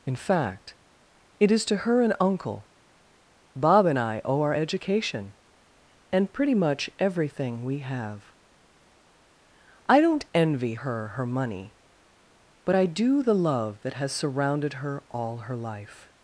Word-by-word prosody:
In 130 - -3
fact, 140 - -2 0.6
it 210 0 +6
is 220 0 +4
to 210 - +1
her 235 +4 +3
and 225 -4 +4
uncle, 150 - -1 0.9
Bob 180 +9 +6
and 150 -7 +3
I 110 -2 -3
owe 135 +3 +1
our 150 0 +1
education, 155 - -2 0.8
and 190 +1 +2
pretty 280 -1 +1
much 150 -8 +1
everything 145 -10 -2
we 135 +2 -4
have. 110 -7 -9 1.5
"I 265 +4 +8
don't 320 -2 +3
envy 145 -8 +2
her 115 -3 -6
her 130 +3 -5
money, 110 -6 -5 0.9
but 180 +1 +3
I 185 0 +5
do 245 - +2
the 225 -4 +3
love 120 - -1
that 130 +1 -6
has 135 +1 -4
surrounded 140 0 -1
her 140 +1 -7
all 120 -1 -6
her 120 +2 -8
life. 110 -3 -12
140 Hz, 140 wpm, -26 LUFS, 120-190 Hz, 1.5 s, I